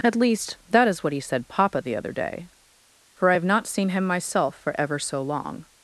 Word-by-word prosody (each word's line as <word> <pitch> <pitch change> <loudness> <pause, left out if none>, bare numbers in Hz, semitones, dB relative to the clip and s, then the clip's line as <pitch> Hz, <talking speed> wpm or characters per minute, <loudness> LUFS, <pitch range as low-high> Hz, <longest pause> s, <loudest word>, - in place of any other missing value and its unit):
At 235 -1 +4
least 230 -3 +1
that 235 +2 +7
is 185 -6 -1
what 155 -2 -1
he 140 - -3
said 130 -2 -4
papa 195 +1 +1
the - - -5
other - - -6
day; - - -6 0.6
for 185 -1 +3
I 180 - +6
have 180 -1 +2
not 210 +4 +2
seen 195 -2 0
him 190 0 0
myself 180 -6 0
for 150 - -5
ever 145 0 0
so 140 -1 -3
long. 145 +1 -6
180 Hz, 225 wpm, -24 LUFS, 145-205 Hz, 0.6 s, that